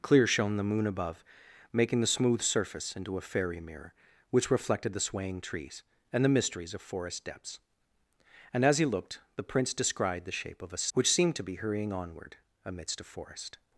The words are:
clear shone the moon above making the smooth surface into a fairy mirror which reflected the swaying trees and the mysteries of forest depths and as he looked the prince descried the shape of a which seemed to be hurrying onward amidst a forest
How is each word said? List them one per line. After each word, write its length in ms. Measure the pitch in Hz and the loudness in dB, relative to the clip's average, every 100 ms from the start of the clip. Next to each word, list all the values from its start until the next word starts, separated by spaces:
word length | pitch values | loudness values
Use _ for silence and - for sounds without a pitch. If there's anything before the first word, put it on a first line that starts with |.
clear 240 | - 143 | 8 6
shone 320 | 110 - 104 104 | 8 2 2 0
the 60 | |
moon 240 | 101 107 107 | 0 2 0
above 360 | 95 85 82 - - - - - | 0 -4 -6 -18 -20 -20 -20 -4
making 300 | 117 117 123 | 2 2 4
the 60 | 113 | 2
smooth 340 | - 123 117 | 4 4 4
surface 540 | - 117 95 82 - | 2 0 -2 -6 -8
into 220 | - 92 92 | -8 -6 -6
a 100 | - | -2
fairy 340 | - 90 85 | -2 -2 -4
mirror 320 | 82 76 73 _ _ _ _ | -10 -12 -16 _ _ _ _
which 200 | 127 - | 2 4
reflected 440 | 127 - 107 - | 0 2 0 0
the 60 | 98 | -2
swaying 420 | - 101 95 92 | -4 -2 -4 -6
trees 420 | - 87 67 - _ _ _ | -6 -8 -8 -16 _ _ _
and 140 | 123 | 2
the 40 | 135 | 4
mysteries 440 | 135 - 87 85 | 4 2 -4 -10
of 80 | 95 | -12
forest 420 | - 95 87 - | -8 -6 -6 -8
depths 360 | - 73 - - _ _ _ _ _ _ _ - - | -10 -12 -14 -14 _ _ _ _ _ _ _ -20 -4
and 140 | 127 | 4
as 140 | 135 147 | 4 6
he 60 | |
looked 340 | 151 98 - - _ | 2 0 -4 -18 _
the 80 | - | -12
prince 320 | 101 135 127 | -2 0 0
descried 500 | - 127 - 98 90 | 0 -2 0 -2 -2
the 60 | 90 | -6
shape 320 | - 85 85 | -8 -8 -10
of 100 | 90 | -10
a 140 | 90 - | -6 0
which 200 | - 127 | 2 4
seemed 240 | - 175 151 | 4 2 0
to 60 | |
be 120 | 92 | -8
hurrying 380 | 90 107 104 107 | -6 -2 -2 -2
onward 440 | 95 87 80 - - _ _ | -4 -6 -10 -16 -20 _ _
amidst 340 | 95 90 78 - | -12 -10 -8 -10
a 60 | |
forest 540 | - - 80 - - - _ | -10 -14 -14 -14 -14 -16 _